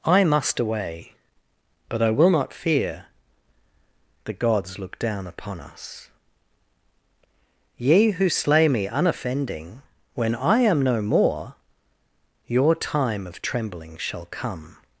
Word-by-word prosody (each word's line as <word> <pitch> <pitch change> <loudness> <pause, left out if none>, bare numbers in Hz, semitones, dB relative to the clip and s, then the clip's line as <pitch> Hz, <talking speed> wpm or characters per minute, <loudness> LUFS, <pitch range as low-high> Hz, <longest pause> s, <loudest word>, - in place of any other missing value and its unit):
I 185 +4 +6
must 150 -5 +2
away, 105 -8 -4 0.7
but 115 - -4
I 115 - +4
will 160 +12 +5
not 150 -7 0
fear. 155 -4 -1 1.2
The - - -5
gods 105 -5 -1
look 95 -1 -10
down 105 -5 -4
upon 100 +1 -10
us. 75 0 -14 1.7
Ye 175 - +5
who 190 -1 +1
slay 155 0 +4
me 115 -9 0
unoffending, 125 - -3 0.3
when 115 -2 0
I 185 - +3
am 200 - +4
no 125 -4 +1
more, 105 - +1 0.9
your 135 +7 +3
time 115 -13 -2
of 90 - -14
trembling 90 -10 -5
shall 85 - -6
come. 85 -4 -8
120 Hz, 120 wpm, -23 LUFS, 100-150 Hz, 1.7 s, I